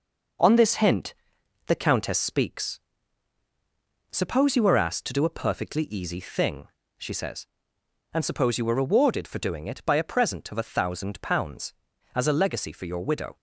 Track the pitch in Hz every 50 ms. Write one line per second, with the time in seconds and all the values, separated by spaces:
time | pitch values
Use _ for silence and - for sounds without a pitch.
0 | _ _ _ _ _ _ _ - - 196 226 240 226 208 - - 220 190 120 92
1 | - - - _ _ _ _ _ _ _ _ _ _ - 170 - - 160 135 110
2 | - - 92 - - - _ 143 120 85 _ - - - - - _ _ _ _
3 | _ _ _ _ _ _ _ _ _ _ _ _ _ _ _ _ _ _ _ _
4 | _ _ - - 185 - - 254 285 285 - 247 214 202 143 110 87 82 - -
5 | _ - 123 139 147 165 _ - - 110 95 - 110 - - 151 160 - 104 98
6 | 90 82 87 90 - - - - 165 107 76 69 69 _ _ _ _ _ _ _
7 | - - 98 - 90 67 - - - _ _ _ _ _ _ _ _ _ _ _
8 | _ _ - 165 - - 143 - 139 120 113 - 117 113 117 131 135 135 185 240
9 | 294 269 - 98 87 - - 101 - 98 85 76 76 95 123 - - - 143 151
10 | - - - 247 240 - 101 80 - - 107 110 110 - - 117 92 90 90 -
11 | 95 98 98 - - - 180 156 95 73 67 55 - - _ _ _ _ _ _
12 | _ _ _ 127 127 151 143 151 190 180 117 104 - 90 - - 95 85 87 87
13 | 95 127 151 - 73 - - _